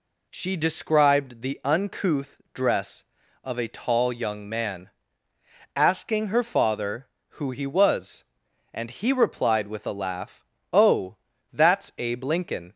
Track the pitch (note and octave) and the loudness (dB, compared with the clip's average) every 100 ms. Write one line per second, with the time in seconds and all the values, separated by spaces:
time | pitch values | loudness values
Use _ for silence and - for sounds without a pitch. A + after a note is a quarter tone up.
0 | _ _ _ - F#3 F#3 D#3+ - - D#3 | _ _ _ -8 -6 -2 0 -2 2 4
1 | C#3+ C#3+ C3 A#2 B2+ C#3 C3+ E3 G3 - | 6 4 0 -8 -6 -4 0 0 0 -2
2 | F#3+ D3 C#3 - _ - B2+ G#2 G2 - | 0 0 -4 -20 _ -2 0 0 -2 -14
3 | _ _ _ _ C3 A#2+ A#2 - - A#2 | _ _ _ _ -6 -4 -4 -6 0 2
4 | B2 A#2+ A2 G#2 G#2 A2+ A2 F#2 F#2+ _ | 2 -2 -4 -6 -6 -4 -4 -6 -12 _
5 | _ _ _ _ _ _ - - D#3 F#3 | _ _ _ _ _ _ -10 2 2 2
6 | - G#3+ G#3+ A3+ A#3 C#3+ A2+ G#2+ G2+ A2+ | -4 -4 0 -2 0 2 2 0 -4 -6
7 | - _ _ - C#3 B2 C#3 D#3 G3 G#2+ | -12 _ _ -6 -6 -4 -2 4 4 2
8 | F#2 - _ _ _ _ _ G#2+ A#2 - | -6 -16 _ _ _ _ _ -8 -8 -4
9 | A3+ C4 G#3+ - B2 A2 G#2 G#2+ A#2 G2+ | -2 0 0 0 0 2 -2 -6 -6 -4
10 | F#2+ F2+ G#2 - _ _ _ F#3 A3 B2+ | -4 -6 -10 -14 _ _ _ 4 6 4
11 | F#2 _ _ _ _ A#2+ E3 G3 - - | -2 _ _ _ _ 2 2 2 -4 -6
12 | A#2+ A#2+ B2+ E3+ F3 G2 F2 | -4 -4 -2 -2 -2 -6 -6